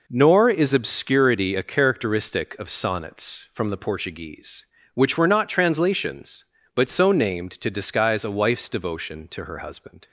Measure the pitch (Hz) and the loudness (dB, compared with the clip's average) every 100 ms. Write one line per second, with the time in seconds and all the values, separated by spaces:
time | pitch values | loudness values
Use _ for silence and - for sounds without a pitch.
0 | _ 123 147 190 240 180 139 135 117 - | _ 4 8 8 6 4 2 2 0 -4
1 | - 135 131 110 95 95 - - 135 123 | 0 4 4 2 0 -2 -2 2 2 2
2 | 113 107 - 92 78 - 92 - 101 90 | -2 -2 -2 -4 -4 -10 -6 -2 -2 -2
3 | 80 - - - - - 107 98 - 98 | -6 -10 -8 -8 -12 -6 -4 -4 -6 -6
4 | 92 80 80 76 - - _ _ _ - | -6 -10 -14 -12 -14 -14 _ _ _ 0
5 | 135 - 170 214 208 - 175 151 175 - | 0 4 2 2 0 0 0 2 0 0
6 | 78 69 - - _ _ _ - 131 - | -6 -8 -12 -12 _ _ _ -2 0 2
7 | 190 160 107 87 90 - 117 101 - 107 | 4 4 2 -2 -8 -6 -6 -4 -2 0
8 | 113 110 107 101 107 120 - 110 87 82 | 2 0 -2 0 0 0 -4 -4 -4 -6
9 | - 78 80 - 85 78 78 - - 92 | -8 -12 -12 -12 -12 -10 -12 -14 -18 -20
10 | - | -20